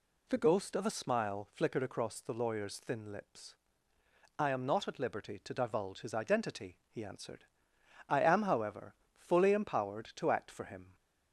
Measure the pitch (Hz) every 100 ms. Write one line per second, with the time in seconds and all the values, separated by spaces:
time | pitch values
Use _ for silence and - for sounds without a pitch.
0 | _ _ _ 254 190 190 - - 208 -
1 | - 120 104 101 101 - 160 147 139 -
2 | 110 - - 113 117 110 101 - - 117
3 | 104 101 - - - _ _ _ _ _
4 | _ _ _ - 147 131 127 190 - -
5 | 123 107 - 101 - - 120 113 98 95
6 | 117 113 107 214 214 - 95 - _ 120
7 | 101 - - - _ _ _ _ _ -
8 | - 143 160 190 202 135 107 101 104 _
9 | _ _ - 175 196 208 208 123 101 104
10 | 110 - 160 117 - - - 95 92 90
11 | _ _ _